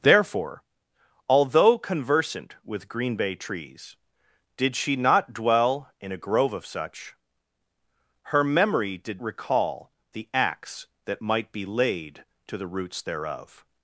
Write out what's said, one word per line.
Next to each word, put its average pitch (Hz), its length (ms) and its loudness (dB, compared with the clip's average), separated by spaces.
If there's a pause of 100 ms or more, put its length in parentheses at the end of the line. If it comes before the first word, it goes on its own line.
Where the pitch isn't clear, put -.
Therefore, 107 600 4 (640)
although 143 480 6
conversant 147 760 -2 (100)
with 104 240 -8
green 120 260 -2
bay 98 200 -2
trees 82 600 -12 (640)
did 131 180 0
she 143 200 -2
not 131 380 2
dwell 117 680 2
in 98 120 -8
a 92 60 -6
grove 110 360 0
of 90 120 -8
such? - 480 -10 (1080)
her 143 200 2
memory 143 540 0
did 98 240 -10
recall 107 680 -4 (220)
the 110 200 -10
axe - 540 -2 (180)
that 101 160 -6
might 110 300 -2
be 101 140 -8
laid 98 600 -2 (220)
to 104 100 -8
the 95 100 -6
roots 90 360 -6
thereof. 78 600 -8 (200)